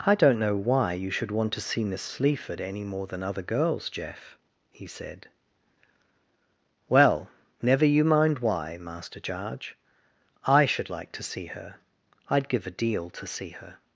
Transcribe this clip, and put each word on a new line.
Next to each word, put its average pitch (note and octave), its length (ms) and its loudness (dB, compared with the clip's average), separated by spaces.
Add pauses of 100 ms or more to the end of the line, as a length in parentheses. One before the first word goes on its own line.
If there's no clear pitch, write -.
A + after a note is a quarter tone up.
"I G3+ 120 6
don't C#3 240 6
know G#2+ 160 2
why G#2 380 2
you F#2+ 180 -4
should G#2 180 -4
want G#2+ 240 0
to G#2 80 -6
see - 220 -4
Miss F#2+ 180 -4
Sleaford C3 580 -2
any G2 240 -6
more G2 220 -6
than F#2 160 -6
other F#2+ 220 -4
girls, B2+ 460 -2
Jeff," - 460 -10 (360)
he - 160 -14
said. E2+ 400 -12 (1600)
"Well, B2+ 400 6 (320)
never C3+ 240 4
you D3 180 4
mind D#3 360 4
why, F2 400 -2
Master E2+ 400 -12
Jarge; G2+ 560 -8 (680)
I C#3+ 200 6
should - 240 -4
like E2+ 220 -10
to - 120 -12
see - 240 -8
her; F#2+ 280 -12 (540)
I'd C#3+ 200 2
give A2 160 0
a F#2+ 60 -8
deal F#2+ 400 -2
to - 160 -12
see F#2 220 -10
her." F2+ 280 -16 (180)